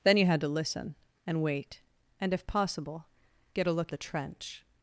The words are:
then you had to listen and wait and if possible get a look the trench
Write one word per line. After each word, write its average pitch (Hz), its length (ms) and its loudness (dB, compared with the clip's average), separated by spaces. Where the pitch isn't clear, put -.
then 202 140 8
you 196 80 8
had 165 160 4
to 147 60 -2
listen 151 480 -4
and 165 140 0
wait 143 400 -4
and 190 140 0
if 185 140 -4
possible 160 580 -4
get 180 140 0
a 175 40 2
look 165 220 -2
the - 100 -8
trench - 640 -8